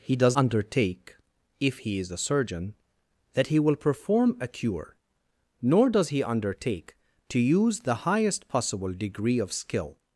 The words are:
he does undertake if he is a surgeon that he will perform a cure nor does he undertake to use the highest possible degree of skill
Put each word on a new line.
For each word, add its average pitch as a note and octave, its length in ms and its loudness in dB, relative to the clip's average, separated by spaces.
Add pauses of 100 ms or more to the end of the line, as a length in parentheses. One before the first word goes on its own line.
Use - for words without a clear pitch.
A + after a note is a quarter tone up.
he C3 120 0
does B2 220 4
undertake A2 800 0 (420)
if C3+ 200 -2
he G2+ 200 -4
is F#2 100 -6
a F2 80 -10
surgeon G#2 580 -4 (580)
that C3+ 140 0
he D#3 120 2
will D3+ 160 2
perform G#3 640 0
a B2+ 80 -6
cure F#2+ 480 -6 (680)
nor F3+ 260 4
does G#3 220 2
he C#3 120 -2
undertake G#2+ 720 -4 (360)
to B2+ 80 0
use F#3+ 420 2
the A#2 260 -4
highest G#3 420 -2
possible F#2+ 440 -4
degree G#2 460 -2
of G2+ 120 -4
skill - 460 -6 (200)